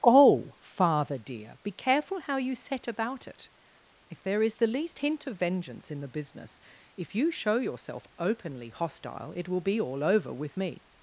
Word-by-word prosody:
"Oh! 270 +4 +9
father 150 -6 +2
dear, 110 -2 -11
be 205 - -3
careful 295 - +2
how 280 -3 -1
you 260 0 -1
set 255 +1 -5
about 235 +3 -3
it! - - -13 0.6
If - - -15
there 200 +3 +1
is 220 0 +3
the 230 - +4
least 280 +9 -3
hint 295 +1 -1
of 240 -7 -5
vengeance 180 0 -3
in 145 -1 -6
the 140 - -7
business, 145 +2 -8 0.4
if 180 +2 -8
you 295 +10 +3
show 215 -8 +2
yourself 250 - -5
openly 170 - -3
hostile, 160 +8 -6
it 175 0 -5
will 180 0 0
be 195 +4 +1
all 135 -6 -2
over 200 +6 +3
with 150 +5 -6
me. 190 -3 -3
200 Hz, 185 wpm, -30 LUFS, 155-255 Hz, 0.6 s, Oh